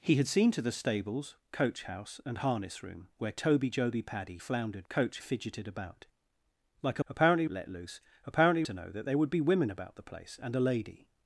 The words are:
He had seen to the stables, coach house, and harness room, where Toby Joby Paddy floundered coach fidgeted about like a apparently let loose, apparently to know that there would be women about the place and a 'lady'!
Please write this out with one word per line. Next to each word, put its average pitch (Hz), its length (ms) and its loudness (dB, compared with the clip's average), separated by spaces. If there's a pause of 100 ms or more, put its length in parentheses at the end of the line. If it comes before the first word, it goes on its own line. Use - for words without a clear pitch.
He 160 120 6
had 135 120 4
seen 214 240 6
to 147 120 -2
the 120 80 2
stables, 107 640 -2 (160)
coach - 320 0
house, 95 420 -10
and 117 140 -4
harness 117 420 -2
room, 90 280 -14 (100)
where 107 120 -4
Toby 139 380 4
Joby 117 320 0
Paddy 90 380 -8
floundered 107 520 -4
coach - 320 0
fidgeted 110 460 -6
about 95 380 -10 (760)
like 131 180 -2
a 147 60 0
apparently 165 440 4
let 92 180 -8
loose, 87 320 -12 (240)
apparently 165 400 4
to 123 100 -2
know 90 180 -10
that 101 160 -8
there 139 100 2
would 147 140 2
be 175 100 2
women 151 300 4
about 92 240 -10
the - 80 -16
place - 400 -14
and 120 120 -4
a 131 40 2
'lady'! 123 480 -2 (180)